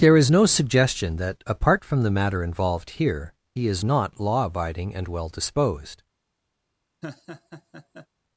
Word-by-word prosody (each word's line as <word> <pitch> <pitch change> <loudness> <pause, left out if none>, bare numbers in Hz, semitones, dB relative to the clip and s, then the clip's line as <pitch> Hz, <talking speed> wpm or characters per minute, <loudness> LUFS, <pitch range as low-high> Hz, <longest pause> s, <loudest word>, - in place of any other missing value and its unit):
There 160 -1 +9
is 145 -2 +6
no 195 +7 +7
suggestion 130 - +2
that, 90 +1 -6
apart - - +2
from 135 -4 -1
the 105 - +1
matter 100 -2 -1
involved 85 -1 -4
here, - - -2 0.2
he 125 -2 -2
is 95 -3 -2
not 140 +4 -1
law 105 +5 0
abiding 90 +3 -6
and 95 -1 -8
well 85 -2 -7
disposed. 100 - -3
100 Hz, 135 wpm, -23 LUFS, 85-130 Hz, 0.2 s, There